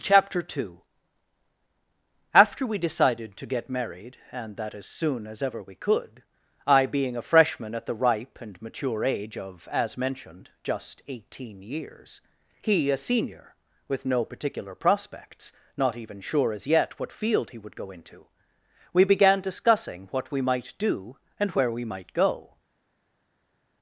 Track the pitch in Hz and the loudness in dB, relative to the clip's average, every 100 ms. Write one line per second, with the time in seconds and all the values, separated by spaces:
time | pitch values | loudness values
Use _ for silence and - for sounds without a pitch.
0 | - 196 196 180 170 147 104 87 _ _ | 8 6 6 -6 -4 -4 -6 -12 _ _
1 | _ _ _ _ _ _ _ _ _ _ | _ _ _ _ _ _ _ _ _ _
2 | _ _ _ 175 208 - 247 202 160 - | _ _ _ 8 8 4 -6 -2 0 2
3 | 143 117 110 - 120 123 - 127 110 87 | 2 2 -10 -12 -6 -6 -4 -6 -6 -10
4 | 113 - - 131 110 104 107 107 - - | -16 -20 -14 -10 -10 -8 -10 -8 -6 -2
5 | 160 123 107 110 135 113 98 95 - 208 | -2 -4 -8 -6 -6 -6 -12 -8 0 0
6 | - - _ _ _ _ - 135 131 139 | -2 -20 _ _ _ _ 4 4 4 -2
7 | 131 120 - 160 156 - 110 113 - 113 | -2 -4 4 6 6 0 -8 -8 -6 0
8 | 123 110 117 - 113 90 113 - 135 110 | 0 0 -4 -14 -14 -12 -12 -6 -4 -2
9 | 123 113 110 107 95 90 - 139 113 - | -2 -2 -6 -8 -10 -14 -4 -2 -2 -2
10 | 127 131 - 90 - _ - 107 - - | -4 -6 -12 -18 -20 _ -6 -4 -4 -8
11 | - 123 _ - 120 98 101 151 135 - | -10 -14 _ -10 -10 -14 -10 -10 -10 -14
12 | - - _ _ _ _ - 196 139 135 | -10 -10 _ _ _ _ 0 2 4 2
13 | - 240 127 85 - _ _ _ _ 135 | 4 2 0 -8 -20 _ _ _ _ -4
14 | 131 127 113 120 147 - 98 92 170 202 | 0 0 0 -4 -4 -4 -10 0 2 4
15 | - - - - - _ _ - 135 117 | 0 -6 -16 -6 -6 _ _ -2 0 0
16 | 110 101 - 151 123 107 135 160 139 - | -10 -10 -2 0 2 -2 2 2 2 -4
17 | 131 - 220 202 117 117 101 - 98 90 | -8 -4 0 0 -2 -10 -14 -10 -10 -10
18 | - 90 - _ _ _ _ _ _ 180 | -16 -20 -20 _ _ _ _ _ _ 4
19 | 190 190 190 196 190 - - 214 - 90 | 4 6 6 4 -2 0 4 4 2 -6
20 | 95 131 - 135 127 127 - - 214 120 | -6 -6 -2 -2 0 -2 -4 -4 -2 -2
21 | 98 135 _ _ 202 - 127 117 117 95 | -6 -18 _ _ -2 0 0 -2 -6 -8
22 | 92 - 185 80 80 _ _ _ _ _ | -6 0 0 0 -10 _ _ _ _ _
23 | _ _ _ _ _ _ _ _ | _ _ _ _ _ _ _ _